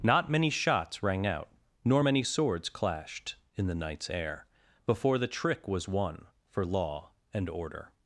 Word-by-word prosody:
Not 175 Hz, -3 st, +6 dB
many 155 Hz, 0 st, +5 dB
shots 150 Hz, -, +2 dB
rang 95 Hz, 0 st, +2 dB
out, 100 Hz, -, -2 dB, 0.4 s
nor 135 Hz, +4 st, +7 dB
many 135 Hz, -2 st, +5 dB
swords 125 Hz, -, +1 dB
clashed, 85 Hz, -7 st, -4 dB, 0.2 s
in 100 Hz, -, -1 dB
the 90 Hz, -, -1 dB
nights 80 Hz, -3 st, -5 dB
air, -, -, -4 dB, 0.4 s
before 130 Hz, +3 st, +3 dB
the 125 Hz, -1 st, +1 dB
trick 165 Hz, -2 st, -1 dB
was 95 Hz, -2 st, -2 dB
won 95 Hz, -4 st, -2 dB, 0.2 s
for 100 Hz, -3 st, -1 dB
law 90 Hz, -5 st, -2 dB, 0.2 s
and 95 Hz, -5 st, -2 dB
order. 85 Hz, -1 st, -8 dB
100 Hz, 165 wpm, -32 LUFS, 85-135 Hz, 0.4 s, nor